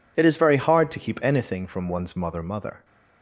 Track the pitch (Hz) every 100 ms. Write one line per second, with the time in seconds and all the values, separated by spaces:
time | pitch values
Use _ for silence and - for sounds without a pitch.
0 | _ - 165 151 160 139 - 165 156 156
1 | - 107 127 143 - 92 92 95 90 87
2 | 87 - 85 85 82 104 - - _ _
3 | _ _